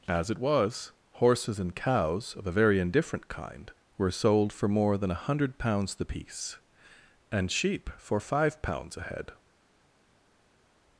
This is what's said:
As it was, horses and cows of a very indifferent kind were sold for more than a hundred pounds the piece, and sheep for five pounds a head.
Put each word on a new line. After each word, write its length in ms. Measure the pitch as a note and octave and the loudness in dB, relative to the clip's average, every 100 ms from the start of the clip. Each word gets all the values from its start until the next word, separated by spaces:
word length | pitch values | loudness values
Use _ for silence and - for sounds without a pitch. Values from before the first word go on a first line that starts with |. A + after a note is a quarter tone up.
| - | -2
As 220 | E2+ F2+ | -2 -2
it 80 | A2 | -2
was, 560 | C3 D3 G#2 - - _ _ | 0 2 2 -2 -14 _ _
horses 480 | - A#2+ B2 - G#2 | 2 4 4 0 -2
and 160 | F2+ | -4
cows 600 | - - B2 D#2+ F2+ - | -2 0 2 2 -2 -6
of 120 | - F#2 | -8 -2
a 40 | |
very 280 | F2+ A2 G2 | 4 6 6
indifferent 480 | F2 C3 E3 - - | 4 2 0 -8 -8
kind 440 | - - - - - _ - | -12 -12 -14 -18 -20 _ -2
were 140 | F#2+ | -2
sold 400 | - A2+ G#2 G#2 | 2 4 4 4
for 160 | - G#2 | 0 0
more 300 | G#2 G#2 G2+ | 2 2 2
than 140 | G2 | 0
a 40 | |
hundred 420 | F2 - D3 C#3 - | -2 -2 0 -2 -2
pounds 380 | A#2+ G2+ F#2+ | 0 0 -2
the 100 | - | -4
piece, 520 | F#2 - D2+ - - - _ _ - - - _ _ | -6 -6 -10 -12 -12 -12 _ _ -20 -20 -20 _ _
and 200 | G#2+ F#2 | -2 0
sheep 380 | - F#3 G3 - - | 0 0 -2 -8 -14
for 220 | - G#2 | -4 -4
five 420 | - C#3+ D3+ - | 0 0 0 0
pounds 360 | - C#2+ C2+ - | -6 -6 -8 -12
a 60 | |
head. 300 | - - - - _ _ _ _ _ _ _ _ _ _ _ _ _ _ _ | -10 -8 -10 -16 _ _ _ _ _ _ _ _ _ _ _ _ _ _ _